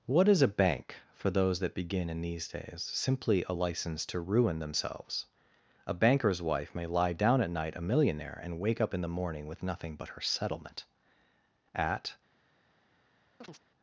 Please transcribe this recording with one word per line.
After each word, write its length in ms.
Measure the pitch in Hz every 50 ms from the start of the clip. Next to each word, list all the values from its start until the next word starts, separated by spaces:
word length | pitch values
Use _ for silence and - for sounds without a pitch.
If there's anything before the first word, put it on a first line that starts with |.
| _
What 200 | - 131 165 190
is 140 | 202 202 165
a 60 | 143
bank 480 | 110 - - 98 87 71 64 - - - - - _ _
for 160 | - - 98
those 300 | 90 95 95 95 90 85
that 160 | 95 85 -
begin 340 | - 90 82 95 92 87 82
in 120 | 82 82
these 260 | 85 85 85 82 -
days? 340 | - - - 80 - - 87
Simply 640 | - - - - - - 135 131 - 117 104 92 90
a 60 | -
license 540 | 90 85 90 87 85 - - 85 80 82 -
to 140 | - - 90
ruin 380 | 85 90 101 120 120 101 80 80
themselves. 680 | 78 76 73 - - - - - - - - - - _ _ _ _ _ _ _ _ _ _ _ _
A 80 | - 92
banker's 480 | 87 110 117 135 139 - 107 90 85
wife 320 | 87 80 76 71 73 - -
may 140 | 87 85
lie 240 | 82 85 87 87 90
down 300 | 87 85 104 113 131 131
at 80 | 104 85
night 260 | 87 82 80 80 -
a 60 | -
millionaire 580 | 85 90 117 151 151 101 76 76 73 69 - -
and 200 | - 87 85 82
wake 180 | 92 110 117 -
up 140 | 113 98 -
in 80 | 90
the 80 | 90 85
morning 360 | 85 90 90 85 80 76 73
with 160 | 76 80 -
nothing 360 | - 92 90 - - 82 78
but 120 | - - -
her 120 | - -
settlement. 640 | - - - - - - 78 85 80 - - - - _ _ _ _ _ _ _ _ _ _ _ _ _ _ _ _ _ -
At 400 | - 80 78 95 - - - - _ _ _ _ _ _ _ _ _ _ _ _ _ _ _ _ _ _ _ _ _ _ _ _ _ 240 185 156 - _ _ _ _